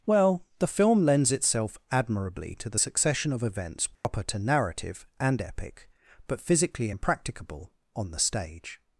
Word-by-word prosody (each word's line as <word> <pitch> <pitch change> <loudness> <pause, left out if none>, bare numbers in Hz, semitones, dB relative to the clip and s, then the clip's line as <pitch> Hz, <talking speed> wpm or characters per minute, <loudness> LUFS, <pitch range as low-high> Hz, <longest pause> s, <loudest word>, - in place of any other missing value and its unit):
Well, 190 -4 +4
the 180 - +1
film 205 -1 +4
lends 140 -2 +5
itself 115 -5 +1
admirably 110 -8 -3
to - - -10
the - - 0
succession 150 0 +2
of 125 -2 -4
events 100 -7 -3
proper 110 - -7
to 105 - -4
narrative 115 - -1
and 130 -4 0
epic, 95 -1 -14 0.4
but - - -4
physically 170 -10 +1
impracticable 100 -1 -5 0.2
on 95 -7 -6
the 80 - -10
stage. 85 -7 -2
125 Hz, 145 wpm, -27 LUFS, 100-155 Hz, 0.4 s, lends